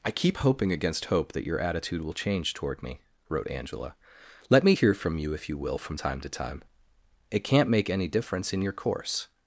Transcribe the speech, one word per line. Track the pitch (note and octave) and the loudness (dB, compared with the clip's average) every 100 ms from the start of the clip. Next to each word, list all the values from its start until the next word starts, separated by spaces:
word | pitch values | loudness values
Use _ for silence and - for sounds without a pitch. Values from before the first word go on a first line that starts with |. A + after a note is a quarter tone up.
"I | - | -4
keep | - F3+ - | 2 0 4
hoping | - - G2 | 2 4 0
against | E2 E2 D#2+ | 2 0 -2
hope | - F2+ D#2 | 0 0 2
that | - | -4
your | - E2 | -2 -2
attitude | F2 E2+ - E2+ | -2 -2 -4 -4
will | D#2 | -4
change | - G#2 G2 D#2+ | -4 -2 -2 -2
toward | - C#2+ - | -4 -6 -4
me," | B1 - _ _ _ | -8 -12 _ _ _
wrote | D#2 - | -4 -2
Angela. | C2 - - B1 - _ - - - - | -6 -6 -8 -10 -12 _ -20 -20 -20 4
"Let | C3 | 6
me | F#3 | 6
hear | F#3+ A2 | 6 6
from | G2+ - D#2+ | 4 0 -2
you | D2+ | -2
if | D2+ - | -4 -6
you | D2 | -4
will | C2 C2 | -4 -4
from | - D2 | -6 -4
time | - C#2 | -4 -4
to | C#2+ | -8
time. | - B1+ C#2+ - _ _ _ _ _ _ | -6 -8 -8 -16 _ _ _ _ _ _
It | G#2+ | -4
can't | - C#3 C#3 | 4 4 4
make | A2+ G2 | 2 2
any | F#2+ F2 | -2 0
difference | G#2 - F#2 F#2+ | -2 -2 -4 -2
in | F#2+ | -2
your | G2 | -2
course. | - A#2+ - - - - _ | -2 -2 -2 -4 -8 -8 _